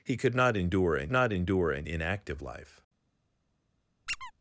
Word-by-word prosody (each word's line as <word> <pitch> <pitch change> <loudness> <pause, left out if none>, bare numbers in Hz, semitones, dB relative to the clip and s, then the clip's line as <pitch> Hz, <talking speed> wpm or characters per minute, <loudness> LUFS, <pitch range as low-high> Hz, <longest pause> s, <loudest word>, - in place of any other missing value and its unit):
He 130 - -3
could 125 +1 +1
not 125 -3 +4
endure 90 -1 +1
an - - -4
not 125 -3 +3
endure 90 -1 +1
an 75 +3 -5
inactive 85 +6 -5
life. - - -15
100 Hz, 135 wpm, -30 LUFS, 90-125 Hz, -, not